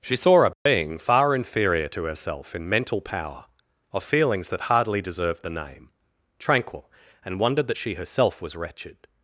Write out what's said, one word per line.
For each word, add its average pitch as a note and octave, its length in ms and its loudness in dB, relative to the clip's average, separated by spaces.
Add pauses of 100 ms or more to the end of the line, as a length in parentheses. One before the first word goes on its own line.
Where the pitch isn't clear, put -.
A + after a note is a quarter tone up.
She - 140 -2
saw F3+ 300 6
a G2 40 4
being E2 480 0
far C3+ 380 4
inferior G2 540 0
to E2+ 160 -6
herself D#2+ 500 -6
in E2+ 120 -8
mental G#2+ 340 -2
power, D#2+ 440 -8 (480)
of G2 100 -2
feelings B2 460 0
that - 120 -4
hardly A2 380 2
deserved F2 440 -4
the F#2 80 -6
name, D2 380 -10 (500)
tranquil, - 500 -2 (340)
and F#2+ 160 -6
wondered B2+ 280 2
that A2+ 100 -2
she G2+ 200 -6
herself F#2 460 0
was E2 140 -10
wretched. E2 520 -12 (160)